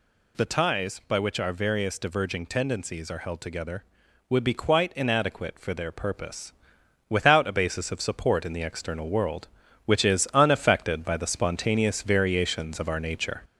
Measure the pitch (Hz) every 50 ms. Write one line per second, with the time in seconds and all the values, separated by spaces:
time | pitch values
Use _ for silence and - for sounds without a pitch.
0 | _ _ _ _ _ _ _ - 113 - - 104 107 180 127 101 92 98 - -
1 | _ _ 110 98 98 101 - - 95 90 90 87 101 104 107 104 101 95 - -
2 | - 90 85 101 98 92 - 87 80 - - 127 131 139 127 101 - - 90 82
3 | 80 - 87 80 - 92 87 80 - 87 85 87 82 - 90 98 - _ _ _
4 | _ _ _ _ _ _ 127 127 117 123 117 - - - 156 165 180 175 - 139
5 | 135 120 113 113 104 92 - - 90 82 - - - - 90 87 85 80 - -
6 | - 101 95 - 90 - - - - - _ _ _ _ _ _ _ _ _ _
7 | _ _ 107 104 - 143 151 156 - - 101 98 92 87 - 92 87 - 113 -
8 | - - - - - 131 104 82 - 85 82 85 82 80 - - - - 82 80
9 | 80 82 92 110 104 80 78 80 - - - - _ _ - _ _ - 107 -
10 | - 104 95 90 - - - 139 147 151 143 - - 120 98 - - 87 82 78
11 | 82 - 85 82 85 - - - - 87 87 82 - 113 110 110 110 107 98 -
12 | - - 101 98 95 92 90 90 90 - - - 82 80 80 - 92 82 80 80
13 | 80 80 80 - - - - - - - _